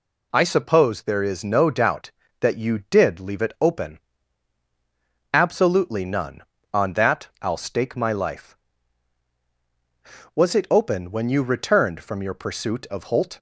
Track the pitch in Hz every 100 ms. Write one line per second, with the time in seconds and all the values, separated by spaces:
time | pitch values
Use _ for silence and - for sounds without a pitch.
0 | _ _ _ 123 170 160 - 160 131 101
1 | - 101 101 92 104 113 160 135 113 78
2 | - _ _ _ - 110 110 110 - 208
3 | 147 85 95 101 110 - 160 170 80 80
4 | _ _ _ _ _ _ _ _ _ _
5 | _ _ _ 147 170 - 180 185 - 104
6 | 92 98 73 69 _ _ _ 101 98 87
7 | 117 151 - _ 98 82 - 120 127 123
8 | 113 104 87 71 - _ _ _ _ _
9 | _ _ _ _ _ _ _ _ _ _
10 | - - - - 175 214 - 196 220 98
11 | 90 110 117 139 123 123 - 208 110 82
12 | - 98 95 92 101 - 117 120 - 98
13 | - 120 185 -